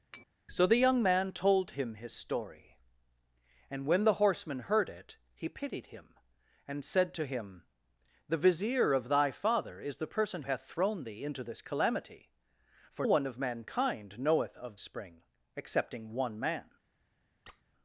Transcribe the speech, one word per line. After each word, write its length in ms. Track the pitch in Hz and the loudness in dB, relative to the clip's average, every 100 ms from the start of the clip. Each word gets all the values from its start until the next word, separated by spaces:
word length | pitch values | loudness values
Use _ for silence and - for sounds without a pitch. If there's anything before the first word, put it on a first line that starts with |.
| _ - - _ - | _ -8 -8 _ -8
So 160 | - 180 | 2 4
the 120 | 240 | 6
young 220 | 254 254 | 6 6
man 320 | 202 185 190 | 4 2 0
told 380 | 185 196 190 185 | 2 4 4 2
him 240 | 143 123 | -4 -4
his 180 | 104 117 | -4 -6
story; 680 | - - 131 101 - - _ _ _ _ _ _ _ _ _ _ | -4 -2 -2 -4 -14 -20 _ _ _ _ _ _ _ _ _ _
and 160 | 139 139 | -6 0
when 180 | 180 | 4
the 140 | 214 185 | 4 4
horseman 480 | 208 175 160 131 117 | 2 2 -4 -8 0
heard 240 | 214 175 | 0 0
it, 260 | 87 - - _ _ | -6 -16 -20 _ _
he 120 | 156 | -8
pitied 460 | - 277 135 - | -6 -8 -8 -10
him, 240 | 104 - - _ _ _ _ - | -18 -18 -20 _ _ _ _ -8
and 180 | 143 | -4
said 300 | - 190 180 | 0 2 2
to 120 | 180 139 | -2 -4
him, 400 | 127 101 92 _ _ _ _ _ _ - | -4 -6 -14 _ _ _ _ _ _ -4
"The 100 | 151 | 4
vizier 540 | 180 160 214 262 180 | 4 4 0 2 4
of 180 | 135 117 | 2 2
thy 200 | 143 143 | 2 2
father 500 | - 214 233 113 92 | 0 0 0 -2 -8
is 180 | 131 - | -8 -6
the 120 | 156 | -4
person 320 | - 208 175 | -2 -2 -2
hath 240 | 139 127 - | -4 -4 -4
thrown 380 | - 196 208 | 0 0 0
thee 180 | 113 104 | -6 -6
into 220 | 143 139 | -6 -4
this 180 | 113 - | -6 -8
calamity; 680 | - 143 190 226 - 87 _ _ _ _ _ _ - | -4 0 2 0 -6 -18 _ _ _ _ _ _ -18
for 160 | - | -4
one 240 | 180 160 | 2 4
of 140 | 139 117 | 2 -2
mankind 800 | 131 117 110 - 262 117 101 107 | -4 -4 -6 -2 -2 -2 -10 -2
knoweth 360 | 143 160 110 - | 2 2 0 -6
of 200 | 123 104 | -10 -8
spring 460 | - 120 95 82 _ _ _ - | -8 -8 -12 -16 _ _ _ -8
excepting 560 | - - - 117 110 | 0 0 0 -8 -6
one 260 | 117 123 107 | -4 -4 -2
man." 320 | 139 156 78 _ _ _ _ _ _ _ - _ _ _ | -4 -4 -10 _ _ _ _ _ _ _ -20 _ _ _